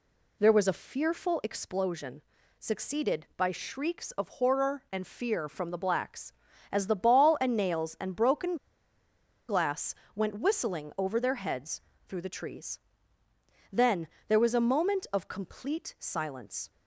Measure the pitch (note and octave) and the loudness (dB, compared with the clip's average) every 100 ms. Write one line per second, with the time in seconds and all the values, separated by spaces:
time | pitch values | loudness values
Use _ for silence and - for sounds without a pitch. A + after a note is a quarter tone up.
0 | _ _ _ _ G#3+ G#3 F#3+ - - B3+ | _ _ _ _ 6 6 4 -2 -8 -2
1 | D#4 E4 F4+ E4+ - - - F#3 F#3+ E3 | -2 0 -2 -2 -2 -6 -4 -2 -2 -2
2 | C3+ C#3+ _ _ _ _ - G#3 - D4 | -8 -12 _ _ _ _ -4 -2 -2 0
3 | A3 D#3 - - F3+ F3+ - - D4+ E4+ | 0 -2 -6 -2 0 0 -8 -4 -4 -4
4 | - - D#3+ - B3+ C4+ C4+ C#4 _ F#3+ | -8 -6 -6 0 2 2 0 -2 _ -8
5 | F#3 - A#3+ G3+ D3+ - E3+ E3+ F#3 D#3+ | -8 -6 -2 -2 -2 -6 -6 -4 0 0
6 | - - - _ _ - - G3+ G3 G3+ | -2 -10 -12 _ _ -20 -4 -4 0 2
7 | A#3 B3+ D4+ D#4 C4 A3+ F#3+ E3 D#3+ - | 6 8 6 4 2 2 0 0 -2 -4
8 | F#3+ F3+ A#3+ C#4 F4 E4+ _ _ _ _ | -6 2 2 2 -2 -4 _ _ _ _
9 | _ _ _ _ - G3 D#3 D3 - - | _ _ _ _ -2 0 0 0 -4 -4
10 | - - G#3+ G#3 D#4 - A3 E3+ D3 - | -12 -4 -4 0 0 0 0 -4 -6 -4
11 | F#3+ A3+ B3 B3+ F#3 C3 C#3+ - _ _ | -2 0 -2 -2 -4 -4 -6 -10 _ _
12 | _ F#3 F3+ - D#3 B2 - - _ _ | _ -8 -6 -8 -8 -8 -10 -10 _ _
13 | _ _ _ _ _ _ _ G3 B3 F3+ | _ _ _ _ _ _ _ 4 4 4
14 | D#3+ _ _ A3 A#3 A#3+ A#3 C#4 F4+ G4+ | -4 _ _ 4 4 4 4 4 2 0
15 | - G3 - G3 F#3 - C#4 D#4+ - - | -2 -4 -4 -10 -10 -8 -4 -4 -6 -6
16 | - F3 D#3 C3 G#2 - - _ | -2 -2 -2 -6 -8 -8 -10 _